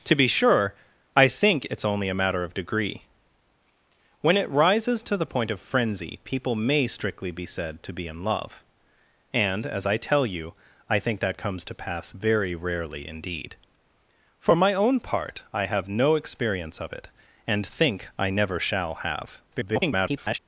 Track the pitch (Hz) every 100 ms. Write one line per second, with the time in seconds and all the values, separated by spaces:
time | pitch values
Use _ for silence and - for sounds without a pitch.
0 | - 143 127 - 247 143 98 - _ _
1 | _ - 131 - 208 160 - - 107 101
2 | 95 95 95 90 87 98 85 110 101 -
3 | _ _ _ _ _ _ _ _ _ _
4 | _ _ 151 196 - 143 165 214 220 240
5 | - 196 165 127 113 101 - 131 117 101
6 | 85 - - 131 135 110 113 151 120 -
7 | 104 - 92 85 87 - 82 80 - 87
8 | 82 80 101 95 80 - _ _ _ _
9 | _ _ _ 127 101 95 113 104 98 110
10 | - 147 123 87 80 - - _ _ 107
11 | 117 107 98 - 107 92 - - - 87
12 | - 98 110 110 95 85 87 87 82 73
13 | 78 80 98 - - - _ _ _ _
14 | _ _ _ _ - 170 190 196 220 262
15 | - 98 78 - - 101 95 104 95 104
16 | 143 156 - - 117 95 80 - 82 -
17 | - _ _ _ - 104 104 - 156 95
18 | - - 98 98 101 87 - 101 85 78
19 | 85 76 - - _ - 98 107 175 95
20 | 95 139 - 107